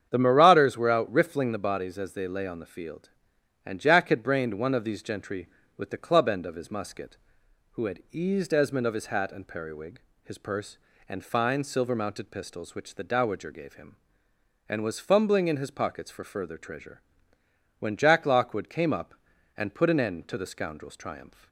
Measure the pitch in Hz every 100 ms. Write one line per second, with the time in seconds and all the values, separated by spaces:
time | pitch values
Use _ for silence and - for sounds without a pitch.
0 | _ 123 127 131 175 165 139 113 117 113
1 | 110 123 170 139 123 110 101 98 92 92
2 | 95 101 92 95 95 85 80 - 82 76
3 | _ _ _ _ _ _ - 95 143 175
4 | - 139 117 135 123 98 127 127 110 101
5 | - 104 - 95 85 _ _ - 101 -
6 | - 165 123 98 87 82 78 104 90 -
7 | 67 _ _ _ _ _ _ - 110 -
8 | _ 160 185 196 170 151 139 135 117 107
9 | - 110 98 101 92 87 80 78 78 123
10 | _ _ - 104 - 101 104 - _ _
11 | _ 98 - 120 120 139 139 131 123 120
12 | 107 101 107 98 90 87 85 101 - -
13 | 90 123 120 92 82 78 69 - 78 _
14 | _ _ _ _ _ _ _ 107 110 -
15 | - 202 214 202 170 143 135 - 110 -
16 | - - 95 104 85 80 - 76 - -
17 | _ _ _ _ _ _ _ _ 110 104
18 | 147 165 147 123 117 107 92 - 170 98
19 | 78 _ _ _ _ - 101 - 165 160
20 | 117 85 - 113 92 - 87 76 71 -
21 | 95 71 64 _ _